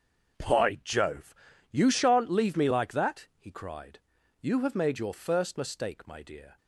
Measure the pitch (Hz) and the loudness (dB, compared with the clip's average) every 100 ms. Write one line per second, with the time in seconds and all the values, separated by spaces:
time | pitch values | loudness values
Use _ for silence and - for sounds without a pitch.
0 | _ _ _ _ - 120 113 101 - 120 | _ _ _ _ 2 4 4 0 -4 0
1 | 98 71 - _ - _ _ 117 247 - | 0 -2 -14 _ -20 _ _ 2 2 4
2 | 269 247 233 190 220 160 143 123 117 135 | 4 4 4 0 0 2 2 2 0 -2
3 | 202 - - _ 101 - 95 76 69 - | -2 -4 -20 _ -16 -12 -10 -12 -14 -20
4 | _ _ _ _ 143 247 269 208 156 123 | _ _ _ _ -2 -2 -2 0 -2 -2
5 | 110 - - 175 180 - 139 - 107 80 | -6 -6 -2 -2 -2 -6 -8 -6 -8 -8
6 | - 78 76 73 71 _ | -16 -18 -16 -18 -20 _